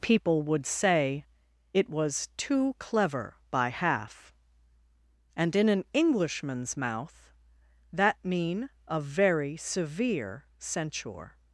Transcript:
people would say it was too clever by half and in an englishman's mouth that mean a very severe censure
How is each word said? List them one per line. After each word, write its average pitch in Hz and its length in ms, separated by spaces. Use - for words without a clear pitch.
people 175 400
would 151 240
say 147 600
it 190 160
was 151 460
too 269 440
clever 143 580
by 123 200
half 123 640
and 165 200
in 214 140
an 196 140
englishman's 165 840
mouth 123 560
that 196 320
mean 180 460
a 156 120
very 151 560
severe 156 880
censure 127 760